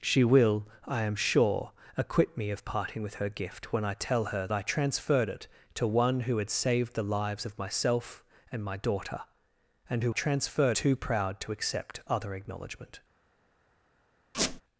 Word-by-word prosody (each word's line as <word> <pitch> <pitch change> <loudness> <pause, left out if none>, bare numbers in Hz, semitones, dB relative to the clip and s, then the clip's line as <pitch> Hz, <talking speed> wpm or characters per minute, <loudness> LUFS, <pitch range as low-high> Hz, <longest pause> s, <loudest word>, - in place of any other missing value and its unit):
She 130 - +5
will, 115 -4 +6 0.2
I 115 - -1
am 105 -1 -1
sure, - - +3 0.2
acquit - - +2
me 105 - -3
of 100 -1 -6
parting 110 - -4
with 105 - -7
her 100 - -2
gift 100 -3 -8
when 110 -2 0
I 100 - -1
tell 115 +2 0
her 95 -2 -3
I 105 - +1
transferred 140 0 +2
it - - -8 0.3
to 120 - 0
one 120 +3 +3
who 120 -2 0
had 105 +1 -3
saved 120 -1 +2
the 110 - -1
lives 105 +1 -2
of 105 -3 -9
myself 120 +5 -1 0.3
and 115 -4 -5
my 100 -1 -5
daughter, 100 0 -3 0.7
and 120 -2 -1
who 120 -1 +1
transferred 140 -1 +2
too 135 +4 +3
proud 100 -6 -2
to 110 - -6
accept 105 - -3
other 100 -1 -2
acknowledgment." 95 - -11
110 Hz, 160 wpm, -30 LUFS, 100-120 Hz, 0.7 s, will